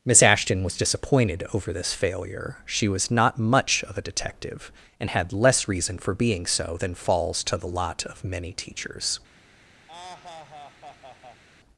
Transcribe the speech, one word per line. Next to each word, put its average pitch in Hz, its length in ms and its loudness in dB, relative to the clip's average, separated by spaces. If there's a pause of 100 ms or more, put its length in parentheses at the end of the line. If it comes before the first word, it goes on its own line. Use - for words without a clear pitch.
Miss 120 200 8
Ashton 104 400 6
was 90 140 -4
disappointed 110 640 2 (100)
over 95 180 -2
this 90 220 -4
failure. 92 720 -4
She - 220 0
was 98 240 0
not 120 280 4
much 117 460 2
of - 140 -8
a - 40 -6
detective, - 720 -8 (260)
and 98 120 -4
had 90 240 -2
less 120 340 4
reason 90 320 -2
for 101 160 -2
being 101 300 0
so 85 320 -2
than 90 160 -4
falls 85 500 0
to 101 140 -2
the 92 80 -8
lot 87 400 -4
of - 180 -12
many 90 280 -6
teachers. - 680 -8 (2500)